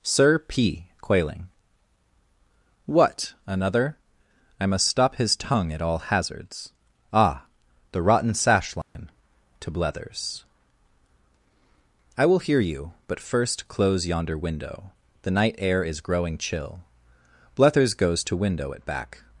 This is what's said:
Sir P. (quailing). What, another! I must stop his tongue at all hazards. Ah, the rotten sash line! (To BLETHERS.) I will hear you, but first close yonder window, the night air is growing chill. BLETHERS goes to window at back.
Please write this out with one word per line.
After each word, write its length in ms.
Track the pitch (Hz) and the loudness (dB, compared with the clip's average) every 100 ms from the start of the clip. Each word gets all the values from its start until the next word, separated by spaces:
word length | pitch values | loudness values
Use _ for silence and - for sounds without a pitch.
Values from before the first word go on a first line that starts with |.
Sir 360 | - - 139 156 | -2 4 4 4
P. 480 | - - 110 78 82 _ | 0 0 0 -2 -14 _
(quailing). 500 | - 98 76 78 90 _ _ _ _ _ _ _ _ _ _ _ _ _ - | 0 2 2 -6 -16 _ _ _ _ _ _ _ _ _ _ _ _ _ 0
What, 480 | 156 151 - - - | 4 4 2 -12 -12
another! 540 | - 95 95 117 135 - _ _ _ _ _ _ | -6 -2 0 0 -2 -6 _ _ _ _ _ _
I 60 | |
must 220 | 98 95 - | -2 0 0
stop 300 | - 127 - | 2 0 0
his 180 | 113 | -2
tongue 360 | - - 120 82 | -2 -2 -2 -2
at 100 | 80 | -4
all 180 | 82 82 | -2 -4
hazards. 760 | - 98 82 78 - - - _ _ _ _ | 0 -2 -2 -10 -16 -18 -18 _ _ _ _
Ah, 320 | 107 101 69 _ _ _ _ _ | 4 4 2 _ _ _ _ _
the 100 | 92 | 0
rotten 320 | 87 110 117 | 2 4 2
sash 420 | 104 - 104 - | 0 4 2 2
line! 360 | - - - 80 _ _ _ _ _ | -12 -12 -16 -18 _ _ _ _ _
(To 100 | - | -8
BLETHERS.) 760 | 82 80 78 - - - - _ _ _ _ _ _ _ _ _ _ _ _ _ _ _ _ _ - | -4 -4 -4 -14 -12 -10 -12 _ _ _ _ _ _ _ _ _ _ _ _ _ _ _ _ _ 0
I 80 | |
will 140 | 151 180 | 4 4
hear 200 | - 143 | 4 2
you, 340 | 92 69 78 - | 2 -4 -10 -16
but 140 | - 87 | -8 -8
first 480 | - 123 120 - - | -2 -2 -2 -6 -8
close 400 | - 98 95 87 | 0 2 2 0
yonder 320 | 85 80 80 | -2 -2 -4
window, 540 | 82 78 65 65 98 _ _ _ | -4 -6 -10 -14 -18 _ _ _
the 100 | 98 | -2
night 220 | 95 110 - | 2 0 0
air 240 | 95 92 | 0 0
is 180 | 85 76 | -2 -6
growing 380 | - 87 85 78 | -2 -2 -2 -6
chill. 420 | - 82 69 90 - _ _ _ _ _ _ | -6 -6 -8 -14 -20 _ _ _ _ _ _
BLETHERS 400 | - 143 147 127 | 4 4 6 2
goes 300 | - 90 85 | 2 0 0
to 120 | - | -2
window 380 | 90 101 82 69 | -2 -2 -2 -6
at 120 | 69 | -10
back. 360 | - 69 58 - _ _ | -8 -8 -10 -20 _ _